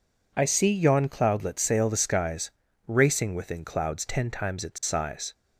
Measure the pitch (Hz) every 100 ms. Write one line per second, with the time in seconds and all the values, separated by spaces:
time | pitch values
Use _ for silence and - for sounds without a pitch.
0 | _ _ _ - 139 - 196 202 160 139
1 | 139 - 113 104 92 - - 110 110 107
2 | - 98 82 82 - _ _ _ - 113
3 | 143 - 110 90 - 85 80 92 80 78
4 | - - 120 - 101 92 87 - - 82
5 | 76 - - _ _